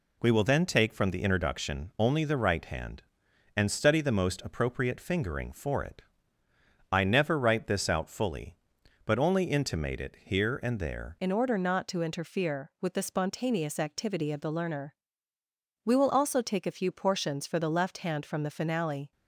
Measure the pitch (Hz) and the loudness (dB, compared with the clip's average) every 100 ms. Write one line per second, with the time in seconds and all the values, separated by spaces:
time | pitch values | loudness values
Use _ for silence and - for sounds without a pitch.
0 | _ _ 120 113 101 143 180 - 110 - | _ _ 4 4 4 4 4 4 2 2
1 | 98 90 101 92 80 - - 69 80 - | -2 0 2 2 2 -2 -6 -6 -6 0
2 | 113 151 147 147 101 82 - 64 58 55 | 2 2 0 2 2 0 -4 -10 -8 -12
3 | _ _ _ _ _ - 104 - 147 160 | _ _ _ _ _ 0 0 4 4 4
4 | 143 104 92 - - - 120 - 123 - | 2 2 2 -2 -12 -2 -2 0 -4 -4
5 | - 175 95 71 62 - 139 127 50 - | -4 -4 -2 -4 -8 -8 -4 -4 -6 -12
6 | _ _ _ _ _ _ _ _ _ 92 | _ _ _ _ _ _ _ _ _ 2
7 | 98 123 151 156 120 113 - 101 - 82 | 4 4 4 2 2 2 0 0 2 0
8 | - - 104 65 57 - _ _ _ _ | -2 -4 -4 -2 -10 -16 _ _ _ _
9 | - 110 156 190 180 147 135 87 71 65 | 0 2 4 2 2 0 0 -2 -2 -4
10 | 67 - - 95 107 135 123 117 78 58 | -8 -12 -2 0 0 -2 -4 -4 -4 -6
11 | 58 - 185 202 262 208 180 185 - 175 | -10 -6 -2 0 0 0 0 -2 -4 -4
12 | 165 165 165 196 175 139 139 _ 185 - | -4 -6 -6 -4 -2 -4 -8 _ -4 -4
13 | 190 196 185 - 254 214 151 - 151 - | -2 -2 -2 -2 -2 0 -2 -2 -4 -4
14 | 220 180 151 147 160 160 170 147 143 _ | -4 -2 -2 -2 -4 -2 -2 -4 -8 _
15 | _ _ _ _ _ _ _ _ 214 254 | _ _ _ _ _ _ _ _ 2 4
16 | 277 262 285 262 233 196 175 - 185 - | 4 4 2 0 0 -2 -2 -2 -4 0
17 | 190 196 156 139 - 170 160 165 185 - | 0 0 -2 -4 -4 -2 0 0 0 -4
18 | 180 151 - 156 147 - 160 165 165 143 | -4 -4 -4 -4 -4 -4 -2 -2 -2 -4
19 | 143 _ | -10 _